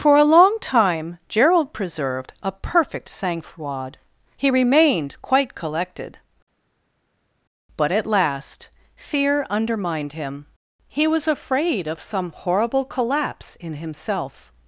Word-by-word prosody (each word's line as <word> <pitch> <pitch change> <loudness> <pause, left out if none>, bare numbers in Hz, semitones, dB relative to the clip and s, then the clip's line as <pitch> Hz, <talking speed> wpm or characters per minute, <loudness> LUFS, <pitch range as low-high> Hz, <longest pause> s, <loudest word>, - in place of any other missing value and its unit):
For 290 -1 +7
a 295 +1 +6
long 370 +6 +8
time 175 - +1
Gerald 305 +5 +4
preserved 140 -10 -5
a 195 - -3
perfect 315 - -1
sang 175 -4 -4
froid, 140 -4 -9 0.4
he 275 - +2
remained 255 - +4
quite 265 0 +2
collected. 170 +3 -6 1.6
But 150 - +2
at 210 +4 0
last, 165 -10 -1 0.3
fear 285 -1 0
undermined 195 -9 -2
him. 145 -2 -8 0.4
He 305 +2 +1
was 315 0 +1
afraid 270 - 0
of 160 +1 -5
some 185 -5 -4
horrible 225 +9 0
collapse 265 +3 -3
in 165 -3 -8
himself. 150 - -7
205 Hz, 120 wpm, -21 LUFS, -, 1.6 s, long